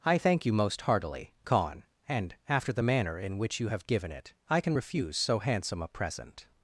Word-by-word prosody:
"I 165 +2 +6
thank 175 -2 +3
you 115 - +3
most 105 -2 +2
heartily, - - 0
Khan; - - +2 0.3
and, 90 -3 -2
after 135 -2 +2
the 120 - 0
manner 115 -9 +2
in 95 +1 -6
which 110 +1 -2
you 115 - -1
have 105 -4 -4
given 100 -9 -1
it, 70 -4 -14 0.2
I 160 +2 +5
can 170 -2 +1
refuse 110 - -2
so - - +3
handsome 85 - -1
a 80 - -5
present. - - -7
110 Hz, 210 wpm, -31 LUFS, 95-135 Hz, 0.3 s, I